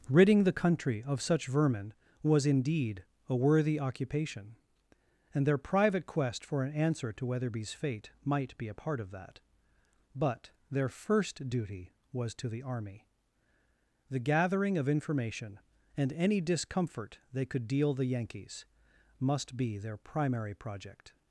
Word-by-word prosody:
Ridding 195 +8 +9
the 185 - +5
country 145 - +1
of 140 -2 -2
such 165 -4 +1
vermin 125 -7 +2 0.3
was 150 -2 +5
indeed 135 - +2 0.3
a 130 - +1
worthy 150 +4 +5
occupation. 135 -4 -4 0.8
And 140 -2 +2
their 145 -1 +4
private 195 +2 +3
quest 135 -7 -2
for 140 -3 -2
an 135 +3 -4
answer 150 -6 0
to 125 - -7
Weatherby's 125 -4 -3
fate 130 -10 -6
might 140 -2 -1
be 115 - -7
a 105 - -9
part 150 +4 -4
of 100 -4 -9
that. 95 -3 -15 0.7
But - - -2 0.2
their 135 -1 0
first 195 - -1
duty 100 -7 -5 0.2
was 120 -4 -4
to 125 - -6
the 115 +2 -8
army: 110 -6 -8 1.0
The 130 -1 -2
gathering 185 +8 +3
of 145 -4 0
information, 125 -8 -2 0.4
and 140 -3 0
any 190 +5 +2
discomfort 165 - -2
they 130 0 -2
could 125 -2 -4
deal 145 +3 +2
the 135 -1 -1
Yankees, 115 -6 -6 0.5
must 135 -1 -1
be 120 -4 -2
their 105 +1 -8
primary 120 -6 -2
project. 100 -2 -13
135 Hz, 145 wpm, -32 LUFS, 115-155 Hz, 1.0 s, Ridding